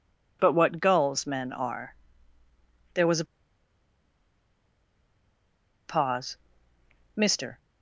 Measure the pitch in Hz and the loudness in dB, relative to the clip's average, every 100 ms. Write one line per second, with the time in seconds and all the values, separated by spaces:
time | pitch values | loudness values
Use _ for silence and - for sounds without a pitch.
0 | _ _ _ _ 170 160 160 170 190 180 | _ _ _ _ 4 4 2 2 2 4
1 | 139 139 147 135 127 - 127 117 123 - | 2 -2 -4 -4 -6 -6 -6 -6 -12 -20
2 | _ _ _ _ _ _ _ _ _ - | _ _ _ _ _ _ _ _ _ 0
3 | 170 160 165 _ _ _ _ _ _ _ | 2 0 -4 _ _ _ _ _ _ _
4 | _ _ _ _ _ _ _ _ _ _ | _ _ _ _ _ _ _ _ _ _
5 | _ _ _ _ _ _ _ _ - 165 | _ _ _ _ _ _ _ _ -4 -2
6 | 135 123 131 - _ _ _ _ _ _ | -2 -4 -8 -16 _ _ _ _ _ _
7 | _ - 214 - 120 120 _ _ | _ -2 -2 -2 -8 -14 _ _